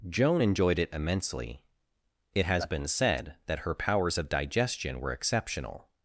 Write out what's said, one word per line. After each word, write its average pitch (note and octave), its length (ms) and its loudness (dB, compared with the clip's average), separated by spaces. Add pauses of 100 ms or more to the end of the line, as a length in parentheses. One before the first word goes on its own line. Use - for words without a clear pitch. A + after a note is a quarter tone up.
Joan C#3 340 4
enjoyed F#2 380 4
it E2+ 140 0
immensely; D#2 720 -2 (720)
it F#2 120 2
has F2+ 220 2
been C#2+ 220 -4
said F2 480 0 (100)
that D#2 140 -4
her E2 140 -4
powers F#2 440 0
of D#2 100 -4
digestion D2 720 -2
were C2 120 -4
exceptional. - 760 -4 (160)